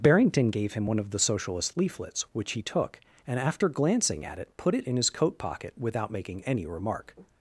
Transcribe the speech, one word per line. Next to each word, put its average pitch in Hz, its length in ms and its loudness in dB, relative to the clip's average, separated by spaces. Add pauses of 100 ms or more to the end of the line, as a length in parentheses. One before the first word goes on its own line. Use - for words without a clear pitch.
Barrington 147 480 6
gave 104 240 -2
him 104 140 -2
one 110 120 2
of 104 120 -2
the 101 80 -4
Socialist 95 580 -2
leaflets, - 460 -4 (100)
which 107 200 -4
he 113 100 -4
took, - 380 -2 (260)
and 123 140 -2
after 156 280 0
glancing 143 560 0
at - 140 -10
it, - 180 -12
put 196 200 0
it 254 100 -4
in 127 100 -2
his 123 140 2
coat - 300 0
pocket - 400 -8
without 113 320 -2
making 95 340 -8
any 117 220 -2
remark. 85 500 -6 (240)